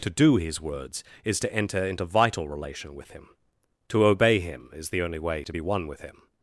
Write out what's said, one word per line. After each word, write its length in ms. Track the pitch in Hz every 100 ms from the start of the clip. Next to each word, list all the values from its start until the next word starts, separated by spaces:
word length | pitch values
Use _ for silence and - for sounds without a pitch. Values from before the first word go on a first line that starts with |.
To 80 | 104
do 280 | 85 151 117
his 220 | 80 78
words 440 | 78 69 65 - - -
is 160 | 110 101
to 120 | 110
enter 320 | 110 104 98
into 200 | 95 92
vital 440 | 87 107 117 98 76
relation 460 | 73 73 73 76
with 160 | 71 -
him, 180 | - - _ _ _ _ _ _
to 140 | 110
obey 360 | 104 98 113 110
him 320 | 87 65 62
is 160 | 76 78
the 140 | 92
only 160 | 87 80
way 240 | 82 80
to 100 | 73
be 80 | 82
one 280 | 80 101 78
with 120 | 71
him. 240 | 78 - _ _